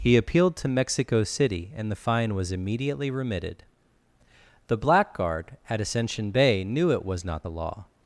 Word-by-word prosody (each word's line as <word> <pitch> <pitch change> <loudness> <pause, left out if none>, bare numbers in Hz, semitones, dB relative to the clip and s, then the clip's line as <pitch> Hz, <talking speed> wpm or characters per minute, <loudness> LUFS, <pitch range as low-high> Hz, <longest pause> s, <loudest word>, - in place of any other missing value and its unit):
He 120 0 +7
appealed 170 - +4
to - - -4
Mexico 130 -3 +1
City 95 -6 -1
and 110 -1 -5
the - - -3
fine 115 0 0
was 95 -1 -3
immediately 135 +9 -3
remitted. 130 -3 -5 1.0
The 115 - +1
blackguard 130 - +2
at 110 -2 -2
Ascension 110 -1 -2
Bay 125 -7 +5
knew 150 - +1
it - - +1
was 95 -1 -5
not 80 -3 -6
the 90 - -9
law. 85 +4 -8
115 Hz, 165 wpm, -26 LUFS, 95-135 Hz, 1.0 s, He